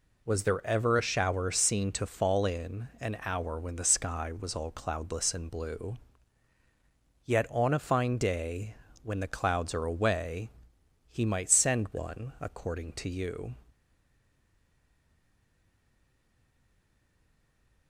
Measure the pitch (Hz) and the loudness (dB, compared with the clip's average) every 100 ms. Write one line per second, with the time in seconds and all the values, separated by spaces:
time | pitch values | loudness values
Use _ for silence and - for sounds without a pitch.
0 | _ _ - 104 101 95 - 110 117 117 | _ _ 0 2 2 0 2 2 4 4
1 | - - 92 92 92 - - 104 98 - | 4 2 2 2 0 2 2 2 0 -2
2 | 98 - 95 98 101 85 85 101 120 - | -6 0 2 4 2 0 -6 -8 -10 -8
3 | 117 104 98 92 82 80 87 85 85 - | -6 -4 -4 -2 -2 -4 -4 -2 2 2
4 | 87 82 80 82 92 - 80 - - 80 | 2 -4 -4 -6 -6 -4 -6 -6 -4 -4
5 | 80 80 - 92 82 82 80 - 90 123 | -4 -2 0 -2 -6 -6 -6 -6 -8 -8
6 | - _ _ _ _ _ _ _ _ _ | -14 _ _ _ _ _ _ _ _ _
7 | _ _ - 113 110 120 123 147 - 127 | _ _ 2 2 2 2 2 2 2 2
8 | 123 123 113 85 82 87 107 - - - | 4 2 2 0 -2 -4 -6 -12 -20 -12
9 | 110 98 95 - 95 87 85 85 82 85 | -6 -4 -4 0 2 2 0 -2 -2 2
10 | 107 87 82 85 113 - - _ _ _ | 2 2 -2 -6 -8 -14 -20 _ _ _
11 | _ - 110 95 90 - 135 123 101 87 | _ 0 2 2 4 6 6 2 0 -4
12 | 82 85 131 - - - 90 82 82 - | -6 -8 -10 -8 -8 -6 -6 -4 -6 -6
13 | 95 90 90 85 92 123 - _ _ _ | -6 -4 -4 -4 -8 -10 -18 _ _ _
14 | _ _ _ _ _ _ _ _ _ _ | _ _ _ _ _ _ _ _ _ _
15 | _ _ _ _ _ _ _ _ _ _ | _ _ _ _ _ _ _ _ _ _
16 | _ _ _ _ _ _ _ _ _ _ | _ _ _ _ _ _ _ _ _ _
17 | _ _ _ _ _ _ _ _ | _ _ _ _ _ _ _ _